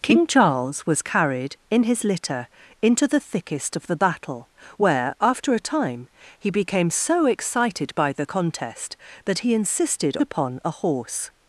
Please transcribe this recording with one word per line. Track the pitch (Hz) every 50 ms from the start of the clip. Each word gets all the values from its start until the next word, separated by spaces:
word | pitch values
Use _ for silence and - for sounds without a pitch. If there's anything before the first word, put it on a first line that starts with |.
King | - - - 339 339
Charles | - - 277 220 170 135 127 123 131 147 - -
was | 170 151 - -
carried | - - 202 165 143 131 127 127 143 - _ _ _
in | 214 240 240
his | 226 247 - -
litter | 208 196 165 - - 143 123 120 _ _ - - - - _
into | - 226 240 - 294
the | 269 - 294
thickest | - - - 185 - - 156 139 - - -
of | 165 -
the | - 180
battle, | 156 196 180 156 - - - 135 120 120 _ _ _ - - -
where, | - - 185 147 127 123 135 - _
after | 208 233 254 - - 285 247
a | -
time, | - - - 311 262 143 120 120 120 _ _ _ - - - _
he | - 202
became | 180 208 190 - 202 190 175 170
so | - - - - 330 349 320
excited | 262 220 - - - - 247 240 233 - - 147 - -
by | - 151 143
the | 139 - 147
contest | - - 190 175 165 - - 135 117 110 - - - - _ - - - - _
that | - 190 -
he | - 247 226
insisted | 220 208 - - - 349 - - - - 143 131 -
upon | - - - 165 143 123 127 135 -
a | 165
horse. | 156 - - 180 143 127 117 - - - - - _ _ _